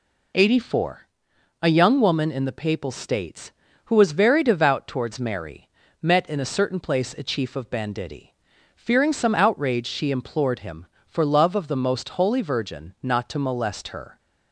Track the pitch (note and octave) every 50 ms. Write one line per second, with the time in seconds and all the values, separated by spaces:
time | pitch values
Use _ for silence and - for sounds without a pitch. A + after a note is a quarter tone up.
0 | _ _ _ _ _ _ - F#3 G3 G#3 B3 B3+ - - - A#2+ F2+ C#2+ B1+ -
1 | _ _ _ _ _ _ _ _ _ _ _ _ - E3+ D#3+ E3 E3+ G3+ C4 C#4+
2 | A3+ F#3+ E3 D#3 D#3 D#3+ B2 C3+ C3+ C3+ B2+ - - D#3+ D#3+ D#3+ - C3+ A#2+ -
3 | - - B2+ G#2+ F2+ D#2+ - - - - _ _ _ _ _ _ _ - A#3 G#3+
4 | G#3 E3 D3 E3 G3+ A#3 C#4 D#4+ D4+ C4 G3+ D3+ D#3+ C#3+ C3+ - _ - - C3+
5 | A#2+ A#2 - - B2 A2+ G#2 F2+ E2 D#2 C#2 - _ _ _ _ _ _ _ _
6 | - D#3+ F3 F#3 F3 - D3+ C#3+ C3+ - - - G3+ - F#3 F3+ - - D3 B2+
7 | B2+ - - - C#3 - - - C3 B2 - C#3 A#2+ _ - A2+ G#2+ G#2 G2+ G#2
8 | F#2 D#2 D2+ B1+ - _ _ _ _ _ _ _ _ _ _ _ _ - A#3+ B3+
9 | C#4+ D#4 D4 - - A3+ A3 E3 F#3 A3+ - - C#3+ C3 B2 A#2+ A#2+ - - -
10 | D#3 C#3+ C3+ B2+ B2 - - D#3 D3 C3 B2 - - F#2+ D#2 D#2+ F2+ _ _ _
11 | _ _ _ - D#3+ D3 D3 D3 D#3+ F3+ F3 G#3 E3+ C#3 D3+ C3 B2+ B2+ C3 B2
12 | - - - - F3+ G3+ A#3+ C4 G3+ D3+ C3+ A#2 G#2+ - - D2 D#2 F2+ - _
13 | - B2+ B2+ B2 B2 _ - D3 C#3 C3 B2+ B2 A#2 G#2 G2 - - - - E2
14 | B1+ - - _ _ _ _ _ _ _